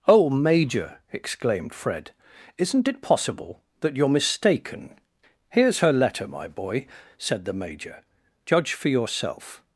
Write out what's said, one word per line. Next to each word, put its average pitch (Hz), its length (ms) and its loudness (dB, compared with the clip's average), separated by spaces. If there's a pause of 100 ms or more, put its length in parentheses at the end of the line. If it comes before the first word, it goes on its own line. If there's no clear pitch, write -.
"Oh, 185 240 8
major," 139 680 2 (120)
exclaimed 113 640 -4
Fred, 85 360 -6 (460)
"isn't 254 320 0
it 269 160 -4
possible - 640 -4 (180)
that 151 160 -2
you're 139 120 2
mistaken?" - 880 0 (500)
"Here's 247 300 2
her 160 140 4
letter, 127 340 0
my 71 200 -12
boy," 98 380 -6 (320)
said 98 280 -6
the 98 80 -4
major; 87 500 -10 (420)
"judge 165 280 2
for - 160 -4
yourself." - 760 -4 (120)